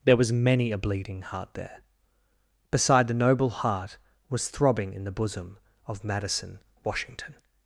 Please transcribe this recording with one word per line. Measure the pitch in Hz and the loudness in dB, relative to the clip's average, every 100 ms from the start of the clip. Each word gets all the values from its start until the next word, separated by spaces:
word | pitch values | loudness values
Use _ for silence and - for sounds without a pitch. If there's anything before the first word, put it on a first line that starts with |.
There | 135 123 | 6 6
was | 117 | 4
many | 120 123 127 120 | 4 4 4 2
a | 101 | 0
bleeding | 104 98 95 95 | -2 -2 -4 -10
heart | 92 95 95 | -8 -10 -8
there, | - 92 - _ _ _ _ _ _ _ _ _ | -12 -12 -14 _ _ _ _ _ _ _ _ _
beside | 139 - 131 120 | -2 4 4 4
the | |
noble | 117 123 131 131 | 2 4 4 2
heart | - 120 95 95 - _ _ _ | 0 -2 -2 -6 -14 _ _ _
was | 123 - | -6 -6
throbbing | - 139 110 98 | 2 2 2 -2
in | 98 | -6
the | 98 | -8
bosom | 98 110 101 87 98 _ _ | -2 -4 -4 -12 -16 _ _
of | - 101 | -12 -8
Madison | 104 101 101 - 92 95 _ _ | -4 -4 -2 -6 -6 -16 _ _
Washington. | 110 - - 123 - - _ _ | -6 -6 -8 -12 -16 -18 _ _